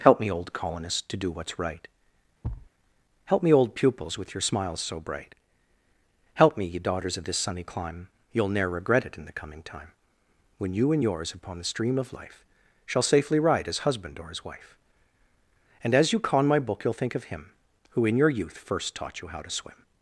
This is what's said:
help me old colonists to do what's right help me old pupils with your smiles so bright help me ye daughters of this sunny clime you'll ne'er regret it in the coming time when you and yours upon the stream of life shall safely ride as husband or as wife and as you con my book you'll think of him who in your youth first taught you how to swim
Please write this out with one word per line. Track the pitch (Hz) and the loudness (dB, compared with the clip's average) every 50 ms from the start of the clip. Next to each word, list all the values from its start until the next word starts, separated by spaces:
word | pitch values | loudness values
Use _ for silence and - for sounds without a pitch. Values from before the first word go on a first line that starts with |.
help | - 139 123 - | 10 8 8 8
me | 113 101 | 2 -2
old | 90 85 87 - | -2 -4 -4 -8
colonists | - - - 87 82 85 82 82 - - - | -8 -6 -6 -6 -6 -6 -6 -6 -6 -8 -6
to | - - | -8 -8
do | 98 95 90 | -4 -4 -4
what's | 80 85 80 - - - | -4 -6 -10 -10 -6 -6
right | 87 82 78 82 - - _ _ _ _ _ _ _ _ _ _ - - - - - - _ _ _ _ _ _ _ _ _ _ _ | -6 -6 -6 -8 -16 -20 _ _ _ _ _ _ _ _ _ _ -8 -8 -8 -8 -14 -20 _ _ _ _ _ _ _ _ _ _ _
help | - 190 196 185 | 0 0 2 6
me | 165 | 6
old | 156 135 127 107 - | 6 6 6 2 0
pupils | - - 135 - - 80 80 - | 2 2 2 2 2 -8 -8 -8
with | - 95 - - | -8 -10 -8 -6
your | 95 | -4
smiles | - - - 101 95 90 82 - | -2 -2 -2 -2 -2 -4 -6 -8
so | - - 92 | -8 -8 -8
bright | 82 80 78 76 71 - _ - _ _ _ _ _ _ _ _ _ _ _ _ _ _ _ _ _ _ _ | -8 -8 -8 -8 -8 -10 _ -20 _ _ _ _ _ _ _ _ _ _ _ _ _ _ _ _ _ _ _
help | _ - 156 151 - | _ 6 6 6 6
me | 110 98 | 0 -6
ye | 85 85 87 | -4 -4 -4
daughters | 90 101 92 92 95 92 87 | -2 -2 -2 -2 -2 -4 -6
of | 98 80 | -6 -6
this | - 87 | -6 -4
sunny | - - - 87 90 | -4 -4 -4 -6 -8
clime | 87 - - 95 87 82 82 85 90 _ _ _ _ _ | -10 -8 -8 -8 -8 -6 -10 -12 -16 _ _ _ _ _
you'll | _ 113 104 | _ 0 0
ne'er | 98 101 104 95 90 | 2 2 2 0 0
regret | 87 87 92 120 117 127 - | -2 -4 0 2 2 2 2
it | - - | 0 -14
in | - 76 | -14 -16
the | 80 - | -12 -12
coming | - - 76 76 78 | -12 -12 -12 -14 -14
time | 78 - - 73 73 78 _ _ _ _ _ _ _ _ _ _ _ _ _ | -16 -14 -16 -16 -16 -18 _ _ _ _ _ _ _ _ _ _ _ _ _
when | _ 104 92 92 | _ -6 -4 0
you | 104 127 143 160 | 0 2 2 2
and | 151 | 2
yours | 123 110 90 80 85 - - | 2 0 0 -2 -6 -10 -10
upon | 95 - 98 90 87 | -12 -14 -12 -12 -8
the | 85 | -8
stream | - - - 110 120 131 131 | -8 -4 -2 -2 0 0 -2
of | 127 - | -4 -6
life | - 71 73 - - - _ _ _ _ _ _ _ _ _ | -12 -16 -16 -18 -20 -20 _ _ _ _ _ _ _ _ _
shall | - - 127 | -2 0 0
safely | - - - 143 143 - 156 151 | 4 6 4 4 4 4 0 2
ride | 151 165 143 101 - 87 | 4 4 2 2 0 -4
as | - - | -6 -2
husband | - 147 131 110 82 73 71 - | 0 -2 -2 -2 -8 -12 -12 -12
or | 82 82 | -14 -12
as | 82 - - | -12 -12 -12
wife | 90 - - - - - _ _ _ _ _ _ _ _ _ _ _ _ _ _ _ _ _ _ _ _ _ | -12 -16 -16 -20 -20 -20 _ _ _ _ _ _ _ _ _ _ _ _ _ _ _ _ _ _ _ _ _
and | - 120 | 0 4
as | 117 135 160 156 | 4 6 6 4
you | 233 214 | 2 0
con | - - - 135 139 | 0 2 2 4 6
my | 143 147 151 | 6 4 4
book | 131 110 101 - - | 2 -2 -6 -2 -2
you'll | 123 110 | -2 -2
think | - 131 120 - | 0 -4 -4 -4
of | 127 - - 90 | -6 -8 -8 -12
him | 80 76 - _ _ _ _ _ _ _ _ _ | -12 -12 -18 _ _ _ _ _ _ _ _ _
who | 127 113 | 2 2
in | 110 110 | 4 4
your | 127 147 160 | 4 4 4
youth | 139 107 85 80 - - | 2 0 -4 -6 -8 -18
first | - - 101 85 - - _ | -6 -6 -4 -4 -4 -8 _
taught | - - 71 - - | -10 -10 -10 -10 -12
you | - 82 | -12 -10
how | 82 78 | -12 -12
to | 76 - | -10 -8
swim | - - - - - _ _ _ _ _ | -10 -10 -10 -12 -20 _ _ _ _ _